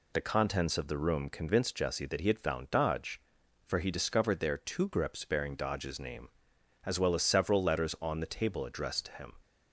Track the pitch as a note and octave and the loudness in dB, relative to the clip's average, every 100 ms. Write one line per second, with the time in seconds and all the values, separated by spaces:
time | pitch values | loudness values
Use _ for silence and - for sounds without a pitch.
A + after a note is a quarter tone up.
0 | _ E2+ - A2 G#2+ G2 E2 - D2 D2 | _ -4 2 2 4 2 0 0 -2 0
1 | D#2 D#2 C#2 - D#2+ A2 B2+ - C#2 - | 2 0 -2 -6 2 2 2 -2 -4 -4
2 | C#2+ D2+ F#2 A2 - B1+ C2 B2+ C3+ B1+ | -6 0 0 2 0 -4 -2 0 2 0
3 | - - _ _ _ _ - F2+ F#2 E2+ | -4 -14 _ _ _ _ -2 0 0 -2
4 | - A2+ A2 F#2 D#2 C#2+ - - F#3+ - | 0 2 2 2 0 -2 -4 -2 0 0
5 | D#2 - - D2+ C#2+ C#2 C#2 C#2 C#2 C2+ | -2 -4 -2 -2 -2 -4 -4 -4 -6 -8
6 | C2 A#1 A#1+ _ _ _ _ _ - F2+ | -10 -10 -14 _ _ _ _ _ -4 2
7 | F#2 E2+ - G2 F#2 G2+ F2+ D#2+ D#2+ - | 4 4 4 4 4 2 4 2 0 -2
8 | D#2+ D#2+ E2 - A2 D#2 C2 - C#2 - | -4 -4 -6 -2 -2 -2 -6 -4 -4 -4
9 | - - B1 - _ _ _ | -8 -14 -16 -16 _ _ _